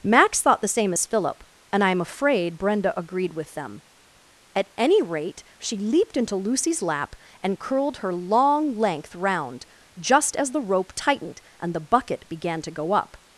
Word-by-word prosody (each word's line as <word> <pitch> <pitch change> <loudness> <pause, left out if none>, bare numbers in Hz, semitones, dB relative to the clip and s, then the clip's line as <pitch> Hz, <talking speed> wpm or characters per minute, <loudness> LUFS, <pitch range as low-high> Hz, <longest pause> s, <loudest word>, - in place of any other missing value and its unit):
Max 275 - +7
thought - - +5
the 215 - -1
same 205 -2 +1
as 170 - +2
Philip, 220 -2 -2 0.3
and 200 0 +3
I 190 - +5
am 180 -1 +1
afraid 175 -4 0
Brenda 200 +1 0
agreed 180 0 -4
with 160 -2 -9
them. 135 -10 -11 0.7
At 195 0 0
any 355 - +5
rate 160 - -6 0.2
she 230 - -4
leaped 300 - +1
into 225 -5 -1
Lucy's 260 - 0
lap 150 -5 -3 0.3
and 190 0 -2
curled 275 +3 -2
her 190 -3 -4
long 260 +10 +3
length 195 -10 -2
round 175 -9 -3 0.3
just 275 - +4
as 285 -2 -1
the 305 - -1
rope 190 -5 -1
tightened 285 -2 -1 0.2
and 170 0 -5
the 165 - -3
bucket 240 - 0
began 165 0 -5
to 160 - -9
go 155 +4 -3
up. - - 0
195 Hz, 180 wpm, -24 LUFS, 170-255 Hz, 0.7 s, Max